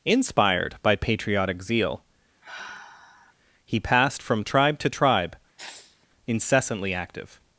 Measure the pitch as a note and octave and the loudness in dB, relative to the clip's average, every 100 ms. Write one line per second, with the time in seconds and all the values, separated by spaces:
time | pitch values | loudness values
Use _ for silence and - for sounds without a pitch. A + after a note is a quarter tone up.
0 | - A#3+ B3 - G2+ F2+ E2+ - A2 G#2 | 2 2 2 4 4 2 -2 0 2 2
1 | - A2 - G2+ F#2+ F2+ F#2+ A#2 F2+ - | 0 -2 -2 -2 -2 -4 -2 0 0 -4
2 | _ _ _ _ - - - - - - | _ _ _ _ -20 -16 -16 -16 -20 -20
3 | - - _ _ _ _ _ A2+ - B2 | -20 -20 _ _ _ _ _ -6 2 2
4 | C#3 - - A2+ G#2 C3+ C#3+ D3+ C#3 - | 2 -2 -2 -2 2 2 2 0 -4 0
5 | C#3 G#2+ F2 - _ _ - - - _ | 2 2 0 -8 _ _ -18 -18 -20 _
6 | _ _ - A2+ - C3+ - G#2+ G2 F2+ | _ _ -6 -4 2 0 0 -4 -4 -4
7 | F2 - - - _ | -6 -12 -16 -20 _